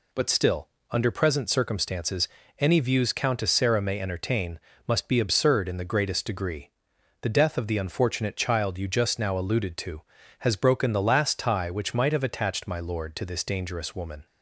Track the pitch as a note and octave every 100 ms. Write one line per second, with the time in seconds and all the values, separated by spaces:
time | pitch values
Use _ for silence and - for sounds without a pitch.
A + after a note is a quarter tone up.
0 | _ - B2+ - B2 D#2+ - _ _ A#2
1 | A#2 - D#3 C#3 A2+ - A#2+ G#2 - F2+
2 | - F#2+ - - - _ C#3+ E3+ B2 C3
3 | B2 - C3+ B2 G#2+ - B2 A2 G2 G2+
4 | F#2+ F2 - A#2+ F2 E2 _ _ - A#2
5 | - B2 G#2 - D3+ B2 F2+ F2+ F2+ G#2+
6 | G2 F2+ - F#2+ F#2 D2+ - _ _ _
7 | _ _ A#2 A2 D3+ - G#2+ G#2+ F#2 -
8 | B2 - G#2+ - - A2+ G2+ F2+ F#2+ A#2+
9 | A#2 - G#2 F#2+ F#2+ A2+ G2 E2 F2+ D#2
10 | _ _ - _ B2+ G#2 B2+ C3 B2 G#2
11 | G2+ C3+ D3 - - G2+ F2 F#2+ G2+ A#2+
12 | C#3 D3+ C3 - G#2 - - F2 E2+ E2+
13 | D#2+ - F2+ F2 - F#2+ F2+ F2 D#2+ G2
14 | E2 D2+ - _